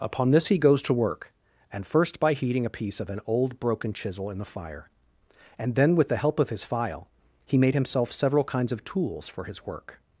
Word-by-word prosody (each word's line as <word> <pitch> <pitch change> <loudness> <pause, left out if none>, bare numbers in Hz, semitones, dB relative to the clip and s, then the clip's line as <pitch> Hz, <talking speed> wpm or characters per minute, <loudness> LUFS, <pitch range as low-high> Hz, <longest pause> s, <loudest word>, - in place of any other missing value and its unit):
Upon 130 0 0
this 160 +3 +7
he 200 - +4
goes 145 -3 +5
to - - +2
work, 120 -3 -2 0.4
and 100 -1 -9
first 165 - +2
by 155 -1 +3
heating 130 -3 -2
a 115 - -5
piece 105 -3 -4
of 100 -3 -7
an 100 +2 -8
old 125 +3 -1
broken 115 -2 -3
chisel 100 0 -7
in 95 - -9
the 105 - -8
fire, 80 -8 -13 0.7
and 125 -2 -3
then 145 +6 +5
with 155 -4 +3
the - - 0
help 150 +1 -1
of 145 - +2
his 110 -4 -4
file, 120 -1 -5 0.4
he 135 - +1
made 130 +1 +4
himself 130 -3 +1
several 145 +1 +2
kinds 125 -2 -2
of 115 -4 -5
tools 185 -4 -5
for - - -10
his - - -7
work. - - -13
125 Hz, 225 wpm, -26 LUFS, 110-145 Hz, 0.7 s, this